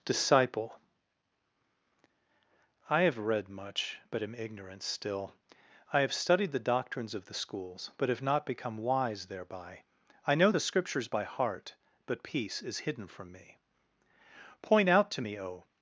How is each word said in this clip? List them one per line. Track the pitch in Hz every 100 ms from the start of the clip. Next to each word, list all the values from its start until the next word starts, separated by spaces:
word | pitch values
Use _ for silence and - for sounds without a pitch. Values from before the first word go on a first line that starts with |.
Disciple. | - 123 - 135 127 110 113 - _ _ _ _ _ _ _ _ _ _ _ _ _ _ _ _ _ _ _ _ -
I | 156
have | 180 117
read | 107 110 95
much, | 95 101 - - - _
but | 113
am | 107
ignorant | 120 110 107 95 98
still; | - - 107 98 98 _ _ - _ - _
I | 143
have | 135
studied | - - 180 196
the | 135 113
doctrines | 123 - - 113
of | 104
the | -
schools, | - - 101 92 90 - -
but | 127
have | 120
not | 135 147
become | - 123 123 110
wise | 117 131 123 101 92
thereby; | 95 90 92 90 92 _ _ _ -
I | -
know | 147 196
the | 190
Scriptures | - 190 180 143 113
by | 107 98
heart, | - 123 92 - - _ _ -
but | 123
peace | - 147 101 -
is | 160 - -
hidden | 127 95
from | - 90
me. | 92 95 _ _ _ _ _ _ _ - - - -
Point | - 214 185
out | 185 202
to | -
me, | 113 104
O | 95 90 _ _